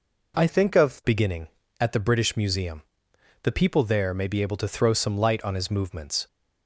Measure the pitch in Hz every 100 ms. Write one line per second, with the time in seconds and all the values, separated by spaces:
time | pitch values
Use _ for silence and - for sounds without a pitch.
0 | _ _ _ - 165 - 196 185 147 -
1 | - 107 104 85 78 _ _ _ 117 117
2 | 101 117 110 - 101 95 90 80 _ _
3 | _ _ _ _ 127 - 180 160 107 107
4 | 95 92 95 104 101 104 101 - 117 110
5 | 107 101 110 113 101 95 90 101 95 80
6 | 71 - - _ _ _